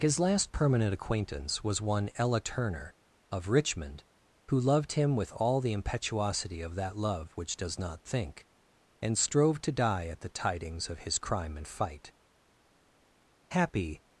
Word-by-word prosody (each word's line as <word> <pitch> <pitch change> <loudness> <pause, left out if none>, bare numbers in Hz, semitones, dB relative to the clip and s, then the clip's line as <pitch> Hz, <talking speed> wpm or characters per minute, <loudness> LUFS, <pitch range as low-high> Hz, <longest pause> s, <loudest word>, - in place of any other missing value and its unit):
His 150 -1 +4
last 190 +3 +4
permanent 120 -9 +3
acquaintance 95 -9 -2
was 105 -3 +1
one 105 -1 0
Ella 120 -1 +3
Turner, 105 - -4 0.4
of 95 -1 -5
Richmond, 90 - +2 0.4
who 135 - +3
loved 145 +4 +4
him 145 -2 +4
with 105 -5 -1
all 125 +4 +2
the 120 -4 0
impetuosity 105 -4 -2
of 85 0 -8
that 95 +2 -4
love 100 -7 -3
which 85 -1 -4
does 90 -3 -5
not 90 -4 -6
think, - - -5 0.5
and 110 +1 0
strove 145 - +5
to 155 - 0
die 110 - +1
at 85 - -10
the - - -11
tidings 85 -1 -3
of 85 -3 -10
his - - +2
crime 80 -2 -3
and 75 0 -11
fight. - - -6 1.4
Happy 105 - 0
105 Hz, 155 wpm, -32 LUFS, 85-130 Hz, 1.4 s, strove